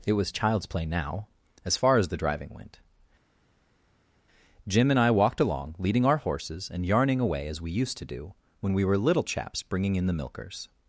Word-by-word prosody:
It 105 - +2
was 100 -3 0
child's 105 0 0
play 80 - -5
now, 85 +5 -4 0.4
as - - +2
far 130 0 +5
as 100 -5 +3
the - - -6
driving - - -3
went. - - -19 1.9
Jim 115 +7 +4
and 135 -2 +4
I 120 0 +5
walked 105 -2 +3
along, 80 +3 -1
leading 105 +7 +1
our 145 +3 +5
horses 95 - -6
and 90 0 -5
yarning 130 +7 +3
away 80 - -1
as 75 +1 -8
we 85 0 -7
used 125 +6 -2
to - - -10
do - - -11 0.3
when 100 -1 -2
we 100 +1 +2
were 100 +1 +2
little - - +2
chaps - - -5
bringing 95 +1 -2
in 90 0 -1
the 90 - +1
milkers. 70 -6 -9
100 Hz, 200 wpm, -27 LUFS, 85-120 Hz, 1.9 s, far